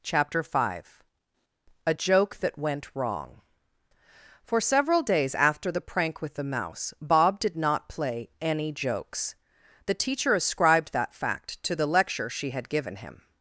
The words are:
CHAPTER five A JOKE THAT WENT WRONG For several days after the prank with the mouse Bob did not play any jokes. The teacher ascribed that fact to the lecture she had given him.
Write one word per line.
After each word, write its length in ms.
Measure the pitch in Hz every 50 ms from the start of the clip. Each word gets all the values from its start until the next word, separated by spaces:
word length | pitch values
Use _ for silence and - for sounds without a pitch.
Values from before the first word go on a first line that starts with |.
| _
CHAPTER 380 | - - 151 147 - - 165
five 640 | 156 - - 139 123 104 90 85 - - - _ _ _ _ _ _ _ _ _ _ _ _ _ _ - - _ _
A 80 | 165
JOKE 460 | 160 160 - 180 190 190 202 202 -
THAT 200 | - - 175 -
WENT 380 | - 143 151 143 147 - - _
WRONG 460 | 135 131 117 101 80 67 62 67 - _ _ _ _ _ _ _ _ _ _ _ _ _ _ _ - - - - _ _
For 160 | - 233 226
several 420 | 214 - 269 269 277 302 339 339
days 320 | 277 233 190 156 135 135 -
after 380 | - 143 151 151 - - 185
the 80 | 165 180
prank 400 | - - - 185 170 160 156 -
with 140 | 160 147 _
the 100 | - 139
mouse 480 | 139 139 123 98 82 80 - - - - _
Bob 400 | 151 143 165 156 160 185 202 202
did 160 | 220 202 165
not 320 | 165 156 151 151 - _ -
play 400 | - - 156 131 120 117 113 _ _ _
any 300 | 160 160 156 156 151 156
jokes. 640 | 147 - 139 127 113 95 - _ - - - - - _ _ _ _ _ _ _ _ _ _
The 80 | - 196
teacher 400 | - - 254 269 - - 285 220
ascribed 580 | 180 - - - - 175 160 160 165 156 - -
that 220 | 127 113 - -
fact 480 | - - 120 101 - _ - - _ -
to 120 | - 175
the 120 | 151 151
lecture 420 | 147 165 185 190 - - - 110 120
she 220 | - - - 135
had 180 | 123 135 120 -
given 280 | - 151 135 101 95
him. 260 | 98 - 73 - - _ _ _ _